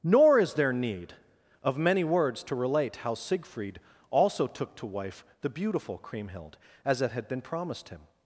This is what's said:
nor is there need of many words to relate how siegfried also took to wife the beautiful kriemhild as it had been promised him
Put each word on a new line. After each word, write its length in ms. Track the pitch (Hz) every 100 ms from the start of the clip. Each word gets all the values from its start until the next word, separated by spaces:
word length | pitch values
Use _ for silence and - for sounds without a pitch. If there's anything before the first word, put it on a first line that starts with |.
nor 360 | 165 233 311 269
is 160 | 175
there 180 | 151 139
need 400 | 123 123 95 87 - _ _ _ _
of 140 | 139 135
many 260 | 165 190
words 400 | 160 175 143 113
to 120 | -
relate 420 | 127 127 147 131 -
how 160 | 120
siegfried 680 | 113 - 185 - - 101 92 - _ _
also 380 | 135 196 - 135
took 280 | - 131
to 100 | -
wife 380 | 110 98 98 - - _
the 80 | 143
beautiful 480 | 123 214 180 - 90
kriemhild 580 | - 113 101 90 78 - - -
as 180 | 139 123
it 100 | 127
had 160 | 120 -
been 140 | 131
promised 480 | - 165 175 117 -
him 120 | 85 76 _